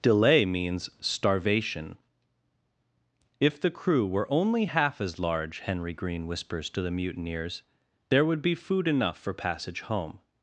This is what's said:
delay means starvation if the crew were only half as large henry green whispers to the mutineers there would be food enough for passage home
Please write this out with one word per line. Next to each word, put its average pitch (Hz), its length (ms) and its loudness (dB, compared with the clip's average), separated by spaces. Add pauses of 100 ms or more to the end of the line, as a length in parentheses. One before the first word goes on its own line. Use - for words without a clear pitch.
delay 117 460 6
means 90 420 -2 (100)
starvation 98 960 0 (1400)
if 147 220 2
the 180 80 2
crew 151 380 2
were 95 240 0
only 214 340 2
half 147 380 -2
as 87 180 -4
large 82 400 -2
henry 85 340 -4
green 85 320 -4
whispers 82 440 -6
to - 120 -4
the 87 100 -2
mutineers 85 720 -6 (460)
there 139 160 6
would 160 160 0
be 170 140 0
food 185 320 -2
enough 127 320 0
for 98 140 -6
passage 87 480 -6
home 92 400 -6 (220)